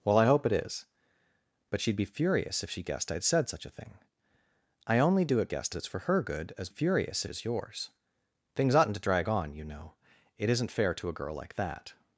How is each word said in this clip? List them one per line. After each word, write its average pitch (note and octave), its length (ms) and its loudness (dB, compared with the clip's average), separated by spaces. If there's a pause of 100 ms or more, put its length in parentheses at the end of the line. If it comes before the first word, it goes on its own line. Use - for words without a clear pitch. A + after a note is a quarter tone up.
"Well, G#2 140 6
I A2+ 80 8
hope C#3+ 200 6
it A#2 60 2
is. - 340 -2 (840)
But G2+ 120 -2
she'd A2 140 0
be G2+ 100 0
furious - 580 -2
if - 60 -10
she F2+ 140 -8
guessed - 280 -4
I'd E2 120 -4
said E3 260 2
such - 160 -12
a - 40 -12
thing. - 280 -16 (880)
I A2+ 120 4
only F3+ 260 4
do C3+ 140 2
it F#2 100 0
guessed - 280 -4
it's D2+ 120 -6
for F#2+ 120 -8
her F3+ 240 0
good D#2+ 340 -6
as F#2+ 160 -8
furious - 640 -2
as - 160 -10
yours. - 440 -6 (640)
Things C3+ 200 4
oughtn't A#2+ 200 6
to F#2+ 60 -8
drag F2+ 280 2
on, E2+ 240 -2
you D2+ 120 -10
know; D2+ 280 -12 (440)
it G#2 120 0
isn't A#2+ 220 0
fair F#2+ 240 2
to - 140 -4
a E2 40 -4
girl D2+ 220 -6
like C#2+ 200 -12
that." - 380 -6 (240)